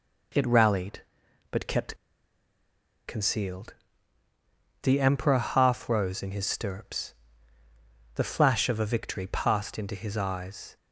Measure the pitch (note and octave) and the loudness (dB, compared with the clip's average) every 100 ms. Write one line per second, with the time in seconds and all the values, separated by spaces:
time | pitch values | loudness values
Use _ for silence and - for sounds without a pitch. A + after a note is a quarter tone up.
0 | _ _ _ C#3+ A#2 A#2+ A2 G2 F#2 - | _ _ _ -2 4 6 6 4 -2 -12
1 | - _ _ _ _ A2+ - B2 - - | -20 _ _ _ _ -4 0 -2 -2 -16
2 | _ _ _ _ _ _ _ _ _ _ | _ _ _ _ _ _ _ _ _ _
3 | - A2 G2+ G#2+ G2 F2+ G2+ - _ _ | -10 -4 -2 -2 -4 -6 -12 -18 _ _
4 | _ _ _ _ _ _ _ _ C3 C#3 | _ _ _ _ _ _ _ _ 0 4
5 | C3+ C#3 D3+ C3 A2+ - C3 B2 - A2 | 4 4 2 2 2 4 4 2 0 0
6 | F#2+ F#2+ G2 G2+ G2 - G#2 F#2+ - - | 0 -4 -6 -4 -4 -4 -4 -6 -10 -10
7 | - _ _ _ _ _ _ - _ _ | -10 _ _ _ _ _ _ -20 _ _
8 | _ - - - C#3+ A#2 - A2 G#2+ A2+ | _ -6 -4 2 2 4 -2 -2 0 -2
9 | - - F#2+ - B2 G#2 G#2 - G2+ G2 | -4 -8 -4 -2 0 0 -2 -8 -6 -6
10 | G#2+ G#2+ G2 F#2 F#2 - - - _ | -4 -2 -2 -4 -8 -12 -18 -20 _